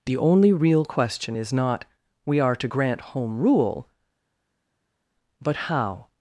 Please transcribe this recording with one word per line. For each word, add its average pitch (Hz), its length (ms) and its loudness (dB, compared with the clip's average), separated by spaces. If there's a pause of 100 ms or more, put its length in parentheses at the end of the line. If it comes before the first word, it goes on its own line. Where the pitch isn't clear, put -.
The 127 100 -2
only 190 340 6
real 160 320 2
question 113 540 -4
is 113 160 -6
not 127 340 -2 (400)
we 147 140 0
are 127 160 2
to - 120 -6
grant 127 360 -2
Home 113 380 -6
Rule, 160 500 0 (1500)
but 151 160 -4
How. 110 500 -4 (140)